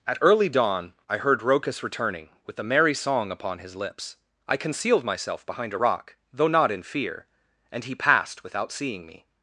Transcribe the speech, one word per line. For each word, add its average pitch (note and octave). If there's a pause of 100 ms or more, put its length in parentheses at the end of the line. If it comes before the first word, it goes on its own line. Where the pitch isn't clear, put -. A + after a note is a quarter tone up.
At B2+
early G3
dawn G2 (160)
I G#2
heard A#2+
Rochus C3
returning, G2 (160)
with -
a A#2
merry D3
song B2+
upon F#2
his F#2
lips. - (300)
I C#3
concealed E3
myself F#2+
behind G#2+
a G2+
rock, G#2 (180)
though C#3+
not D#3+
in F#2
fear, F2+ (440)
and A#2+
he C3
passed B2+
without G2+
seeing G#2+
me. E2 (180)